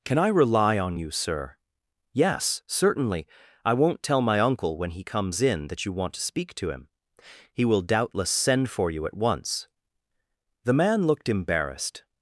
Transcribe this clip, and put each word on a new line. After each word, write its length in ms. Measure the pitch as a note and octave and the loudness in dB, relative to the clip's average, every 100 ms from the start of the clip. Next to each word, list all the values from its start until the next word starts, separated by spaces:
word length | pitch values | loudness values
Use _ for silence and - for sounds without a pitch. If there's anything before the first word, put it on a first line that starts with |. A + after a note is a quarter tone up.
"Can 140 | - C3+ | 0 0
I 100 | G3+ | 4
rely 500 | G3 B2+ A2 G#2+ G#2+ | 4 4 6 4 2
on 220 | F2+ F2 | 0 -4
you, 140 | D#2+ | -6
sir?" 460 | - - D#2 C2 _ _ _ _ _ _ | -6 -4 -4 -6 _ _ _ _ _ _
"Yes, 480 | B2 F3+ - - - - | 0 0 0 -4 -6 -6
certainly, 640 | - F#3+ - B2 F2 - - - _ | 0 0 2 -2 -2 -6 -20 -20 _
I 100 | A2+ | -2
won't 280 | B2 D#3+ - | 2 2 0
tell 200 | - C3+ | 0 2
my 180 | A#2 G#2 | 4 4
uncle 380 | A#2 B2+ E2+ D#2+ | 2 2 -2 -2
when 140 | F2 | -6
he 120 | E2+ | -6
comes 400 | F#2 A2 G2 E2+ | -6 -4 -2 0
in 260 | C3 F2+ D2 | 0 0 -6
that 180 | F2 G2+ | -8 -6
you 60 | |
want 220 | F#2 F2+ | -4 -6
to 80 | - | -6
speak 320 | - - F3 - | -6 -6 -8 -6
to 140 | F2 | -6
him. 180 | C2+ C2 _ _ _ - - - | -6 -14 _ _ _ -20 -20 -12
He 140 | - A#2+ | -2 2
will 160 | G#2 | 2
doubtless 480 | F2 A2 A#2+ F#2+ F2+ | 2 0 0 -2 -2
send 400 | - - C3 B2+ | 0 2 2 0
for 200 | - F2 | 0 -2
you 160 | D#2 D2+ | -2 -6
at 100 | G2 | -2
once." 520 | A2+ D#2 - - - _ _ _ _ _ _ _ _ _ | -2 0 -4 -10 -10 _ _ _ _ _ _ _ _ _
The 100 | A#2+ | 0
man 320 | C3+ F#3+ A3 E3 | 2 2 2 2
looked 220 | D3+ - | 0 0
embarrassed. 760 | G2+ F2 E2 D2 C2 - - _ _ | -2 0 -2 -2 -6 -10 -12 _ _